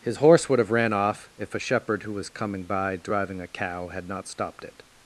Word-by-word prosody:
His 120 -1 -4
horse 160 +3 +8
would 130 - +5
have 115 -2 +2
ran 115 -1 +4
off, 100 +1 0
if - - -10
a - - -3
shepherd - - 0
who 110 - -8
was 100 -2 -7
coming 100 -4 -6
by, 95 0 -2
driving 95 +1 -3
a 90 - -10
cow, 90 -1 -6
had 90 0 -10
not 95 0 -8
stopped - - -7
it. - - -16
100 Hz, 240 wpm, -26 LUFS, 95-110 Hz, -, horse